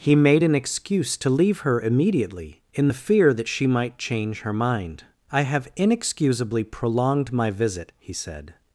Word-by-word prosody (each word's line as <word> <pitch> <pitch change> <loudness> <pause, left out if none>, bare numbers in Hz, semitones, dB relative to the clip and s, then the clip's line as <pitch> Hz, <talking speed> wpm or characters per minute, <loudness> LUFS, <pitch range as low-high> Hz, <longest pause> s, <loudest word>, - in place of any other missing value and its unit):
He 145 0 +5
made 145 +2 +6
an 160 -3 +4
excuse 180 +5 -2
to 135 - -1
leave 175 +9 +3
her 120 -5 0
immediately, 110 - -1
in 140 0 +2
the 140 - +4
fear 150 +3 +4
that 115 -2 -5
she 135 - -1
might 120 -1 0
change 110 -3 -5
her 105 -2 -5
mind. 105 - -3 0.3
"I 140 +1 +2
have 145 0 -3
inexcusably 135 - 0
prolonged 125 +4 -1
my 115 -3 0
visit," 100 -5 -4
he - - -16
said. 75 +3 -10
125 Hz, 170 wpm, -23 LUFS, 110-145 Hz, 0.3 s, made